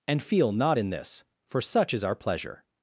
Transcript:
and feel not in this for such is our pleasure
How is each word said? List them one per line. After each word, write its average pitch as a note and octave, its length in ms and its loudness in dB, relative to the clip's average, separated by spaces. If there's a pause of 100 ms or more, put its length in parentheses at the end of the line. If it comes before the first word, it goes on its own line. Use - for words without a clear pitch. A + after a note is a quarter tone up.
and D3 140 0
feel D#3 300 2
not B2+ 280 2
in G2+ 120 0
this D#2 340 -6 (240)
for C3 140 -2
such - 320 0
is G#2+ 100 -2
our G2 120 -2
pleasure - 500 -6 (180)